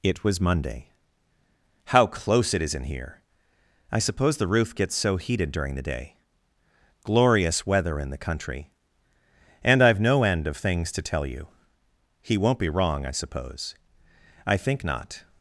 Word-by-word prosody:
It 95 -2 0
was 100 -3 0
Monday. 90 -4 -2 1.0
'How - - +6
close - - +1
it - - 0
is - - -2
in 65 - -7
here! 65 -3 -10 0.7
I 110 - 0
suppose 140 +6 +1
the 105 - -1
roof 115 +4 +1
gets 100 -2 -2
so 100 -3 +1
heated 90 -3 -3
during 70 -1 -5
the 70 - -7
day. - - -8 0.9
Glorious 105 -8 +4
weather 95 -6 +1
in 70 -2 -7
the 70 - -9
country! 75 -3 -8 0.9
And 130 +1 +7
I've 115 -5 +7
no 130 +5 +4
end 90 -8 +1
of 75 - -5
things 85 -3 -2
to - - -4
tell 75 -2 -3
you. 65 -3 -11 0.7
He 115 - -1
won't 115 +5 +2
be 90 -7 -1
wrong, 80 -5 -1
I 65 - -6
suppose?' 65 0 -7 0.7
'I 100 - +3
think 135 +4 -3
not. 70 -7 -6
90 Hz, 165 wpm, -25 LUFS, 75-110 Hz, 1.0 s, And